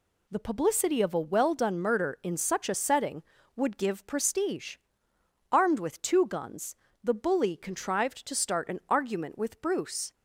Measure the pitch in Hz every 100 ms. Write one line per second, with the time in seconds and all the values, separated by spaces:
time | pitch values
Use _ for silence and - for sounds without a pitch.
0 | _ _ _ 160 - 220 349 427 349 277
1 | 190 175 156 202 285 302 226 175 190 226
2 | 156 - 175 175 - 349 - 190 - 285
3 | 180 151 _ _ _ - 269 202 196 196
4 | - 285 - 381 392 175 - - _ _
5 | _ _ _ _ _ 277 370 277 165 -
6 | - 359 269 165 127 160 - - _ _
7 | 226 220 339 381 214 160 - 185 - 190
8 | 254 - - 269 - 175 - 185 - 254
9 | 262 196 156 - 220 - 311 349 151 -
10 | - _